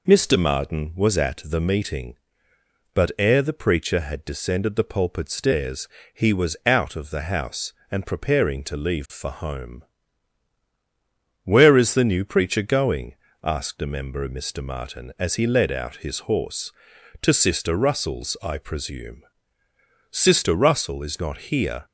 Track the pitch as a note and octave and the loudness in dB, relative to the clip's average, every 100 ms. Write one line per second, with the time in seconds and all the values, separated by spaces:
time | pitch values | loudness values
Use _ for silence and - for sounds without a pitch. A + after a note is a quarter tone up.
0 | - G3 - A2+ D#2+ C#2 D#2 D#2 D#2 E2 | 6 6 6 2 4 2 0 -4 -4 0
1 | G#2 F#2+ C#2 - D2+ D#2+ E2+ G2+ - C#2+ | 2 2 0 -4 -4 -2 0 0 -2 -8
2 | A#1 - _ _ _ _ _ _ _ - | -8 -16 _ _ _ _ _ _ _ 0
3 | F2 - G2+ C3+ C#3+ D3+ A2+ F2 - F2+ | 0 2 4 4 2 -2 2 2 2 -2
4 | D2+ C#2+ - C#2 - F#2 G#2+ G#2 - G2+ | -2 -8 -8 -6 -2 -2 0 -2 -2 0
5 | F2+ - D#2 - C3+ D#2 C2 C2 - - | -2 -2 -8 -4 -2 0 -4 -8 -14 -18
6 | - - A2+ F#2+ E2+ D#2 A#2+ B2+ C#2+ - | -20 0 0 2 -2 -2 0 0 0 -8
7 | C#2+ D2+ D#2 F2+ B1+ - - _ _ G2 | -8 -8 -4 -4 -4 -8 -12 _ _ -6
8 | - F2+ - C#3+ F2 C#2 C#2 D2+ D#2+ E2 | -4 -6 0 2 2 -2 -6 -4 -2 -4
9 | C#2 - C#2 B1+ D#2+ C#2 A#1+ A#1+ _ _ | -6 -10 -10 -6 -8 -6 -10 -16 _ _
10 | _ _ _ _ _ _ _ _ _ _ | _ _ _ _ _ _ _ _ _ _
11 | _ _ _ _ - G#2+ D3+ C3 A#2 B2+ | _ _ _ _ 2 8 10 10 6 4
12 | A#2+ F2+ G2 G2 F#2 - G2+ C3+ C3+ D2 | 2 2 2 0 2 0 0 0 2 -2
13 | A#1+ - _ _ - D2+ - - D2 C#2+ | -6 -16 _ _ -4 -4 -6 -8 -6 -6
14 | C2+ C#2 C#2 C2 - - C2+ B1+ A#1+ A#1+ | -6 -6 -6 -6 -8 -8 -8 -8 -10 -12
15 | B1+ - F2 - A#2 B2 E2 C2 A#1+ - | -16 -6 -4 0 2 2 2 -2 -6 -8
16 | C#2+ - - G2+ - - - _ - - | -8 -8 -2 -2 -2 -8 -12 _ -20 -20
17 | - - - D3+ F#2+ E2+ - E2+ C3+ C#3+ | -20 -2 2 4 2 0 -2 0 0 0
18 | D#2+ B1 A#1+ - F2+ D2 - D#2 - C2+ | -6 -6 -8 -8 -6 -8 -8 -8 -8 -10
19 | A#1 A#1 _ _ _ _ _ _ _ _ | -12 -16 _ _ _ _ _ _ _ _
20 | _ - F#3 F3 - E2+ C#3+ C#3 - C#2 | _ 2 4 4 2 4 4 2 -4 -6
21 | D2 - D#2+ C#2+ - D3 E2 A#1+ - | -8 -6 -8 -8 -4 -2 -2 -4 -12